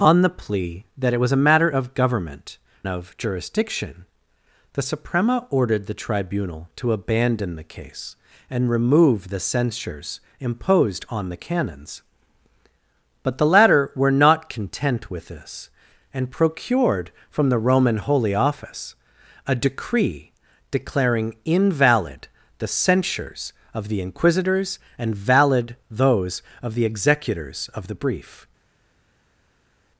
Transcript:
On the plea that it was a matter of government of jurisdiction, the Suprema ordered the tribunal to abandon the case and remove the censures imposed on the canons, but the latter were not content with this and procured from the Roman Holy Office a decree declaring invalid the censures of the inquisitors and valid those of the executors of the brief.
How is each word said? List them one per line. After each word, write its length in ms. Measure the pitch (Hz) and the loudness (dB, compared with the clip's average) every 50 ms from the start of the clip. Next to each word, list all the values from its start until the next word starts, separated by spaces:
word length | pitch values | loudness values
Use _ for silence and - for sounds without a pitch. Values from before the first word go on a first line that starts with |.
On 220 | - 151 170 175 180 | 8 8 6 6 6
the 80 | 180 | 4
plea 560 | 180 - - - 104 98 90 87 85 92 - _ _ | 0 -4 -8 -4 -4 -2 -2 -4 -8 -12 -16 _ _
that 160 | - 131 123 120 | -2 0 0 2
it 60 | 120 | 2
was 120 | 123 123 | 2 2
a 140 | 135 135 143 | 2 2 4
matter 240 | 147 156 160 165 165 | 4 4 4 4 2
of 240 | 139 135 127 123 _ | 0 -2 -4 -2 _
government 640 | - 127 127 123 107 87 78 71 73 _ - - _ _ _ _ _ - | 0 0 0 0 -2 -4 -6 -10 -14 _ -20 -20 _ _ _ _ _ -6
of 260 | 98 92 90 87 - - | -6 -6 -6 -8 -12 -12
jurisdiction, 880 | - - 110 95 90 - - - 214 220 214 - - - 80 73 85 90 _ _ _ _ _ _ _ _ _ _ _ _ _ _ | -6 -6 -4 -4 -4 -8 -4 -2 -2 -2 -2 -4 -8 -8 -10 -12 -18 -20 _ _ _ _ _ _ _ _ _ _ _ _ _ _
the 60 | - | -6
Suprema 640 | 131 - - 139 _ - - 175 202 233 254 247 240 _ | -4 -4 -6 -8 _ -4 -2 0 0 2 0 -2 -4 _
ordered 360 | - 131 127 113 113 104 98 | 0 0 2 2 0 -2 -2
the 180 | 113 101 - - | -6 -10 -8 -6
tribunal 640 | - 110 101 95 90 98 101 101 90 82 80 85 - _ | -4 -4 -4 -2 -2 -4 -4 -4 -4 -6 -10 -14 -16 _
to 160 | - - 120 110 | -6 -2 -2 -2
abandon 640 | 101 - - 113 113 120 123 117 101 104 90 85 | -2 -2 -2 0 2 2 0 0 -2 -4 -6 -6
the 80 | 80 80 | -10 -12
case 500 | _ - - 73 69 - - - - - _ _ _ _ - _ _ | _ -14 -16 -16 -14 -16 -16 -16 -16 -18 _ _ _ _ -20 _ _
and 200 | 135 123 127 120 | -2 -2 0 2
remove 640 | 117 117 117 120 139 165 170 147 117 98 90 90 | 2 2 4 4 6 6 6 6 4 0 -2 -6
the 100 | 98 92 | -8 -6
censures 800 | - - - 123 123 120 107 - - 95 76 73 - - - - _ _ _ _ | -6 -2 -2 -2 -2 -2 -4 -6 -10 -10 -10 -10 -12 -14 -14 -14 _ _ _ _
imposed 680 | 135 123 120 120 - - 196 180 139 104 90 - - - | -6 -6 -6 -4 0 2 4 4 4 2 0 -6 -10 -8
on 180 | 120 110 95 | -6 -6 -4
the 80 | 90 87 | -6 -8
canons, 680 | - - - 170 175 147 92 73 69 71 - - - _ _ _ _ _ _ _ _ _ _ _ _ _ _ _ _ _ _ _ _ _ _ _ _ _ | -10 -8 -4 -4 -2 -2 -4 -6 -12 -16 -18 -18 -20 _ _ _ _ _ _ _ _ _ _ _ _ _ _ _ _ _ _ _ _ _ _ _ _ _
but 120 | 127 131 | -4 0
the 80 | - 151 | 0 2
latter 460 | 156 175 202 226 208 170 143 139 135 - | 4 6 6 6 6 6 4 2 0 -2
were 160 | 131 135 135 135 | 0 2 2 4
not 360 | 139 147 151 160 160 - _ | 6 6 6 4 2 -2 _
content 600 | - 117 104 95 - - 147 143 127 113 - - | -8 -8 -8 -8 -6 -4 -2 -2 -2 -2 -4 -8
with 160 | 90 85 - | -10 -12 -10
this 420 | - 85 73 - - - - - - _ _ _ _ _ _ _ _ - | -12 -16 -16 -16 -16 -16 -18 -18 -20 _ _ _ _ _ _ _ _ -6
and 180 | 135 131 127 | -6 -6 -6
procured 800 | 131 - 160 160 160 - - - 247 262 262 165 107 92 87 - _ _ - _ | 0 0 0 0 0 -6 -4 -2 0 2 2 2 0 0 -4 -8 _ _ -20 _
from 200 | _ - 147 135 | _ 0 2 2
the 100 | 127 113 | 2 2
Roman 380 | 110 127 131 131 131 120 113 | 2 2 4 4 4 2 2
Holy 360 | 104 - - 143 139 117 104 98 | 0 0 0 0 2 2 0 2
Office 600 | 101 120 147 139 - - - - - - - - _ _ _ _ _ _ _ - - _ | 2 0 0 0 -4 -14 -16 -16 -16 -16 -16 -18 _ _ _ _ _ _ _ -20 -12 _
a 120 | - 135 | -4 -4
decree 720 | 120 139 135 131 - - - - 240 196 107 78 71 - _ _ _ _ _ _ _ _ _ | 0 0 -2 -2 -4 -8 -2 0 0 0 0 -4 -8 -14 _ _ _ _ _ _ _ _ _
declaring 640 | - 127 - - - 143 131 123 120 113 110 113 110 _ _ | -6 -6 -6 -2 -2 0 2 2 2 0 -2 -4 -8 _ _
invalid 840 | 160 160 185 196 202 170 135 139 127 120 110 87 73 67 - - - _ _ _ _ _ _ | 0 2 2 2 2 4 4 4 6 6 4 2 -4 -12 -16 -20 -20 _ _ _ _ _ _
the 100 | 110 - | -8 -6
censures 840 | - - - - 180 185 175 - - - 78 - - - - - _ _ _ _ - | -4 -2 2 2 2 2 0 -2 -6 -8 -10 -12 -12 -14 -16 -16 _ _ _ _ -8
of 160 | 117 104 104 | -8 -6 -4
the 100 | 107 98 | -4 -4
inquisitors 800 | 90 92 - - - 170 160 185 180 190 190 190 196 190 - - _ _ _ | -4 -6 -4 2 2 4 4 4 0 0 -2 -2 -2 -4 -10 -14 _ _ _
and 160 | - 120 113 107 | -6 -4 -4 -4
valid 640 | 101 98 117 127 135 143 143 135 123 120 117 120 _ _ _ | -4 0 4 4 6 6 4 2 0 0 -4 -12 _ _ _
those 520 | 110 107 135 135 123 101 92 90 - - _ - - - - | -2 2 2 4 4 2 0 -4 -6 -10 _ -18 -18 -10 -10
of 120 | 120 110 | -6 -2
the 100 | 117 117 | -2 -2
executors 840 | 107 110 104 98 143 147 147 - - 98 85 76 69 - - - - - | -2 -2 0 0 0 0 2 0 -6 -4 -4 -6 -10 -12 -14 -14 -10 -10
of 140 | 110 92 95 | -12 -10 -10
the 60 | 104 | -10
brief. 520 | - - 139 107 78 - - - - - _ _ _ _ _ _ _ _ _ _ _ _ _ _ _ _ _ _ _ _ _ _ _ _ _ _ _ _ _ _ | -6 -4 -4 -4 -4 -10 -18 -20 -20 -20 _ _ _ _ _ _ _ _ _ _ _ _ _ _ _ _ _ _ _ _ _ _ _ _ _ _ _ _ _ _